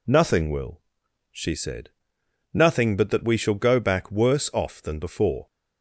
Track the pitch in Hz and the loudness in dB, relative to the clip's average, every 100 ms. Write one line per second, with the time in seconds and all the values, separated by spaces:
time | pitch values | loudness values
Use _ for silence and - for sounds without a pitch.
0 | - 147 170 92 78 71 62 - _ _ | 4 2 4 2 0 -4 -8 -14 _ _
1 | _ _ _ - - 78 71 60 - _ | _ _ _ -8 -6 -6 -8 -10 -16 _
2 | _ _ _ _ _ - 165 160 117 98 | _ _ _ _ _ 2 4 4 0 2
3 | 104 110 113 113 - 101 120 123 104 92 | 0 0 0 0 0 0 2 2 0 -2
4 | - 101 120 143 - 110 80 - - 78 | -4 0 2 2 -2 -4 -6 -8 -10 -8
5 | 85 - 104 65 - _ _ _ | -8 -2 0 0 -10 _ _ _